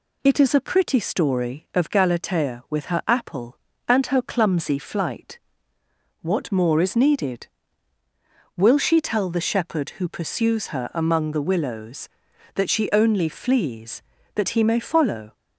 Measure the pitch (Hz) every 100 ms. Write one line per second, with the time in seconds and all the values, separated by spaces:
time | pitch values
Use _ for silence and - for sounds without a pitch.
0 | _ _ 277 269 269 285 - 381 - 247
1 | - - 151 127 120 143 _ 185 170 202
2 | 185 175 - 180 143 120 _ 151 - 175
3 | - 247 - 139 120 _ _ _ - 254
4 | - 269 - - 214 180 - 139 - 208
5 | 165 110 - - _ _ _ _ _ _
6 | _ _ 160 208 - 190 175 156 185 226
7 | 285 294 135 120 - _ _ _ _ _
8 | _ _ _ _ _ - 202 277 - 330
9 | - 220 190 170 - 196 170 160 139 -
10 | 180 - 165 - 226 226 - 139 123 170
11 | 160 165 156 151 151 185 143 110 110 120
12 | - _ _ _ - - 190 - 220 214
13 | 226 208 160 - - 262 156 113 110 -
14 | _ _ _ - 196 226 220 233 - 320
15 | 262 113 107 _ _